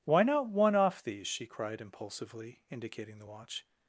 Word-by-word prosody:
"Why 160 +6 +7
not 280 0 +2
one 210 0 +5
off 195 -2 +4
these?" 100 -2 -7
she 120 - -3
cried 110 -1 -7
impulsively, 110 +3 -12
indicating 110 -4 -11
the 105 - -18
watch. 105 +2 -10
115 Hz, 170 wpm, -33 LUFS, -, -, Why